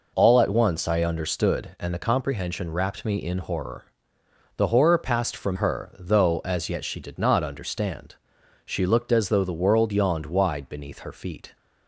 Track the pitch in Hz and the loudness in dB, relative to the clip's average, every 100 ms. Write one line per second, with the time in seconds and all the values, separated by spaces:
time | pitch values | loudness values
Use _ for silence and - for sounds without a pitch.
0 | _ - 107 123 107 107 110 82 - 82 | _ 4 6 6 4 2 2 0 -2 0
1 | 85 82 80 - 104 71 - - 90 85 | 0 -2 -4 0 0 0 -6 -8 -4 -4
2 | - 127 139 107 90 82 87 82 95 - | 0 0 -2 -4 -4 -4 -4 -2 -2 -4
3 | 110 101 76 90 87 82 64 60 _ _ | -4 -2 -2 -4 -4 -4 -4 -12 _ _
4 | _ _ _ _ _ - 95 117 156 170 | _ _ _ _ _ -2 2 4 4 2
5 | - 120 120 - 101 90 101 62 50 - | 2 -2 -2 -4 -4 0 0 -2 -8 -14
6 | 87 107 90 82 - 90 - 82 - 87 | 2 4 4 2 -2 -4 -2 -6 -6 -10
7 | 73 76 113 104 76 73 - - 104 69 | -10 -2 2 2 0 -8 -10 -4 -4 -4
8 | - - _ _ _ _ - - 92 117 | -14 -20 _ _ _ _ -10 -2 2 2
9 | - 117 104 101 90 82 92 113 110 101 | 2 0 4 2 0 0 2 2 2 2
10 | 98 82 73 90 92 73 76 76 71 - | 2 0 0 2 2 0 -6 -10 -10 -10
11 | - - 92 82 - _ _ _ | -12 -10 -10 -10 -14 _ _ _